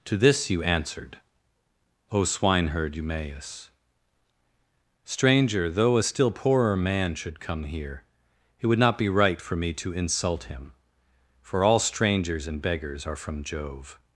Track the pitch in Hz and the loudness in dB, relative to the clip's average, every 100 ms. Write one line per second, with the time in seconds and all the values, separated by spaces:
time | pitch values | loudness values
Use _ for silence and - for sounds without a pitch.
0 | - 101 131 139 - 90 82 85 76 - | -4 4 4 4 0 -2 2 0 -2 -10
1 | - - _ _ _ _ _ _ _ _ | -14 -20 _ _ _ _ _ _ _ _
2 | _ 104 92 - 98 92 85 82 78 76 | _ 0 0 2 2 4 2 -2 -4 -6
3 | 80 80 76 71 - - - _ _ _ | -6 -6 -8 -12 -14 -16 -20 _ _ _
4 | _ _ _ _ _ _ _ _ _ _ | _ _ _ _ _ _ _ _ _ _
5 | - - 131 135 131 101 85 87 117 120 | -12 2 4 6 4 0 0 2 4 4
6 | 104 - 127 - 135 135 113 98 92 98 | 0 0 0 2 2 4 4 2 0 0
7 | 92 80 87 78 - 80 73 80 71 69 | -2 -4 -10 -10 -8 -6 -6 -8 -8 -12
8 | _ _ _ _ _ _ 117 113 120 110 | _ _ _ _ _ _ 0 4 4 2
9 | 104 95 101 87 - 87 85 82 95 87 | 0 4 4 2 -4 -4 -2 -4 -6 -4
10 | 85 - 92 85 - 65 69 _ _ _ | -2 -2 -2 -4 -8 -14 -14 _ _ _
11 | _ _ _ _ - 95 101 113 - - | _ _ _ _ -6 2 4 4 2 0
12 | 107 101 87 80 76 76 90 82 73 71 | 2 2 0 -4 -6 -4 -2 -4 -6 -8
13 | 78 76 - 76 73 78 73 69 67 - | -8 -8 -8 -10 -8 -8 -8 -12 -18 -20
14 | _ | _